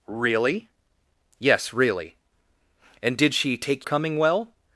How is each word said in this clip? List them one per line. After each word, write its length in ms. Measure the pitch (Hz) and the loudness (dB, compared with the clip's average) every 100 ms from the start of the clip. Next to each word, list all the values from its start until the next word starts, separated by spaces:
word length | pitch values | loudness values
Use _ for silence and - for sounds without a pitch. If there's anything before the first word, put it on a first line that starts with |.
| - | -12
"Really?" 600 | 110 120 113 123 196 - _ _ _ _ _ _ _ | -2 0 2 2 -2 -8 _ _ _ _ _ _ _
"Yes; 340 | 135 113 - | 4 4 2
really." 440 | 113 127 92 82 _ _ _ _ _ _ _ _ _ | 0 0 0 -8 _ _ _ _ _ _ _ _ _
"And 160 | 120 127 | -4 0
did 160 | 147 | 0
she 240 | 143 139 120 | 2 -2 -4
take 280 | 139 135 | -4 -4
coming 360 | - 147 160 151 | -2 -4 -2 0
well?" 340 | 156 185 226 _ _ | 2 0 -4 _ _